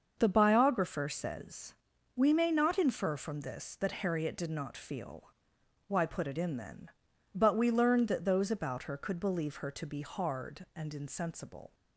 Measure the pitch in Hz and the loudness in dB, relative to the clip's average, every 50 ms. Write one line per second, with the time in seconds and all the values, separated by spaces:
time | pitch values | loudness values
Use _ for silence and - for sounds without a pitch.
0 | _ _ _ _ 233 208 180 220 208 208 214 226 254 277 247 214 180 - - 147 | _ _ _ _ 2 4 6 6 6 8 8 6 6 6 4 2 -2 -2 -2 -4
1 | 143 147 - - - - 76 - - - - - - - - _ _ _ _ _ | -4 -4 -4 -6 -6 -6 -6 -8 -12 -14 -14 -14 -14 -14 -18 _ _ _ _ _
2 | _ _ _ 247 262 294 302 320 330 339 320 302 302 320 359 - 349 269 - - | _ _ _ 2 4 4 6 4 4 2 4 4 4 4 4 4 2 2 2 2
3 | 202 165 151 139 - - 147 151 135 135 - - - - - _ - 190 - - | -2 -2 -2 -2 -6 -6 -6 -6 -6 -8 -8 -8 -10 -10 -4 _ -2 -2 -2 -2
4 | - 180 165 160 160 156 - - 175 160 160 151 143 123 - - - - 147 123 | -2 0 0 0 -2 -2 -2 -4 -4 -4 -4 -6 -6 -8 -10 -14 -8 -8 -8 -8
5 | - - - - - - _ _ _ _ _ _ _ _ _ _ _ _ 196 185 | -8 -10 -12 -16 -16 -20 _ _ _ _ _ _ _ _ _ _ _ _ 0 0
6 | 165 160 - - 160 143 135 156 175 180 147 120 107 80 62 - - - _ _ | 0 2 0 -4 -2 -2 -2 -2 -2 -2 -4 -4 -6 -10 -12 -14 -18 -20 _ _
7 | _ _ _ _ _ _ _ 185 208 214 180 220 240 240 226 233 240 240 247 240 | _ _ _ _ _ _ _ 4 4 4 6 4 2 4 4 4 4 6 4 4
8 | 240 208 202 - 175 190 185 190 202 196 226 202 170 139 127 127 - - 143 - | 4 2 0 0 2 2 2 2 2 0 0 -2 -2 -4 -4 -4 -4 -6 -8 -6
9 | - - 185 175 190 196 185 175 151 151 - - - 139 - - 165 143 - 143 | -4 -6 -4 -2 -2 -2 0 0 -2 -4 -4 -6 -8 -8 -6 -6 -8 -6 -6 -6
10 | 147 - - - 185 156 135 131 127 - 143 - 185 _ _ 165 156 151 151 143 | -8 -6 -4 -2 -2 -2 -2 -4 -6 -10 -12 -14 -18 _ _ -8 -8 -6 -6 -8
11 | 147 147 - - 170 165 - - - - - 76 - - _ _ _ _ _ | -8 -6 -4 -4 -4 -4 -4 -8 -12 -10 -12 -16 -16 -18 _ _ _ _ _